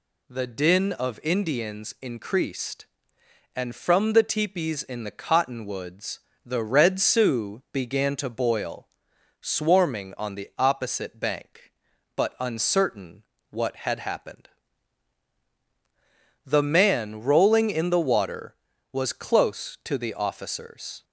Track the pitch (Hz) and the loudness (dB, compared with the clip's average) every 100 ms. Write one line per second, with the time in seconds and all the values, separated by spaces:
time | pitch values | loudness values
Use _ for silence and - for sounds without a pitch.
0 | _ _ _ 127 127 117 151 185 196 190 | _ _ _ -6 -6 0 4 4 2 0
1 | 127 107 151 196 170 127 110 107 107 - | -4 -2 -2 0 0 -2 -4 -8 -12 -10
2 | 127 120 - 190 123 - - - - _ | -10 -10 -2 0 0 -4 -10 -12 -18 _
3 | _ _ _ _ _ - 123 - - 180 | _ _ _ _ _ -6 -6 -6 2 4
4 | 220 220 220 214 214 185 160 151 - 123 | 6 4 4 -2 -2 -2 -4 -4 -6 -6
5 | 107 - - 165 165 120 101 98 90 92 | -8 -10 0 0 0 -8 -6 -6 -8 -10
6 | - - _ _ 120 123 110 135 175 190 | -14 -14 _ _ -4 -4 2 6 6 4
7 | - 233 208 127 101 110 _ 135 123 131 | 2 4 4 2 -2 -8 _ -6 -2 0
8 | 139 139 131 117 123 113 87 85 _ _ | 0 -2 -6 -2 0 0 -2 -8 _ _
9 | _ _ _ _ - - 151 185 165 110 | _ _ _ _ -8 -2 4 4 4 -2
10 | 95 - 104 98 98 - 131 135 127 - | -8 -8 -6 -6 -10 0 0 2 -4 -6
11 | 107 110 113 95 - - - _ _ _ | -8 -6 -6 -6 -12 -20 -20 _ _ _
12 | _ - 120 - 127 113 - 196 190 110 | _ -2 -2 -2 -6 -2 0 2 0 -2
13 | 87 95 _ _ _ 110 117 - - 117 | -16 -18 _ _ _ -4 -4 -2 -4 -4
14 | 110 85 76 - - _ _ _ _ _ | -4 -8 -10 -18 -20 _ _ _ _ _
15 | _ _ _ _ _ _ _ _ _ _ | _ _ _ _ _ _ _ _ _ _
16 | _ _ _ _ 131 147 147 160 208 135 | _ _ _ _ 0 2 4 4 4 2
17 | 107 107 120 147 196 220 220 160 175 175 | -2 -4 4 6 6 4 2 0 2 2
18 | 147 110 95 85 82 _ _ _ _ 131 | 4 2 2 -4 -12 _ _ _ _ -4
19 | 131 - - 226 123 - - - - 135 | -4 -6 2 4 4 -2 -14 -14 -6 -4
20 | 117 98 101 - 95 - - - - - | -4 -2 -2 -2 -10 -10 -12 -14 -16 -16
21 | _ | _